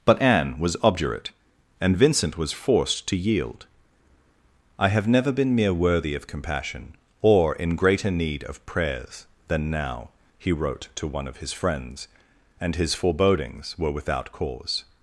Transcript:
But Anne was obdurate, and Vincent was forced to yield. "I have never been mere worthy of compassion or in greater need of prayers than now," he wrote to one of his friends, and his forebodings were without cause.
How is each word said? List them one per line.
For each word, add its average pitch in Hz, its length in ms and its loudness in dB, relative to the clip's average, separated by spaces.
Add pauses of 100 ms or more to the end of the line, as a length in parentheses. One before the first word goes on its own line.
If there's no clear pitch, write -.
But 113 180 4
Anne 80 380 2
was 87 220 0
obdurate, 80 500 0 (480)
and 92 180 4
Vincent 123 400 2
was 80 140 -4
forced - 560 0
to - 80 -2
yield. 87 520 -4 (1120)
"I 98 80 4
have 101 200 2
never 127 240 4
been 131 240 2
mere 104 180 4
worthy 85 420 2
of 71 120 -8
compassion - 680 -8 (260)
or 92 340 6
in 85 200 -2
greater 95 340 2
need 82 360 -2
of - 200 -12
prayers 71 600 -6 (200)
than 78 220 -2
now," 65 400 -6 (280)
he - 140 -2
wrote 76 440 -2
to - 120 -6
one 71 200 -6
of 65 100 -14
his 73 160 -10
friends, 69 540 -6 (520)
and 85 160 -2
his 85 200 -2
forebodings 80 840 0
were 78 140 -2
without 71 420 -6
cause. - 540 -8 (180)